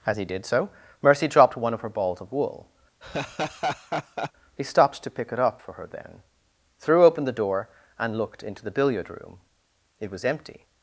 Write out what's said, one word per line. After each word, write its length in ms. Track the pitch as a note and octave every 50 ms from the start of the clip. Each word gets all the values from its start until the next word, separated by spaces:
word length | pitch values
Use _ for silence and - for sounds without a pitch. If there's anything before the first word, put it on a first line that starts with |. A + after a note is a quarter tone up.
| _
As 120 | A2+ G#2
he 80 | G#2 G2
did 200 | F#2 F#2 F#2+ G#2
so 240 | - A#2+ B2+ F#3+ G3+ - - - - - _
Mercy 260 | - C#3 C#3+ C#3 D#3+
dropped 300 | C#3+ - D3+ C3 - -
one 160 | B2+ A#2 A#2 A#2
of 80 | G#2+
her 80 | - A2
balls 320 | G2+ G#2+ G2 F#2 F2 -
of 100 | F#2+ F#2
wool. 380 | B2+ C#3+ C3+ - - - - _ _ _ _ _ _ _ - - - D3 C3+ - - - D#3 D3+ - - - D3+ C#3 - - - - D3 - _ _ - - - _ _ _ _ _
He 80 | -
stopped 400 | C#3 - - F3+ D3 C#3 - -
to 80 | - C3
pick 220 | _ - A#2 -
it 60 | A#2 A#2+
up 240 | B2+ A#2 - -
for 140 | - - -
her 140 | - E2+ -
then 300 | - - - - - - - _ _ _ _ _ _ _ _ _ _ _
threw 260 | - - D#3+ F3 F3
open 180 | E3 E3 D3+ C#3+
the 140 | C3 A#2
door 320 | A#2 G#2+ G2 F#2+ G2 G2+ - _ _ _ _ _
and 200 | - A2 A#2 G#2+
looked 260 | A2 G#2+ G#2 - - -
into 200 | G#2 G2 - -
the 80 | G#2+
billiard 380 | F#2 C#3 C#3 C#3+ A#2+ F#2+ E2 -
room. 280 | - - - - F2+ F#2+ _ _ _ _ _ _ _ _ _ _ _ _
It 100 | G#2+ F#2+
was 140 | G2 F2+ -
empty. 420 | B2 D3+ D3+ - - - - _ _ _ _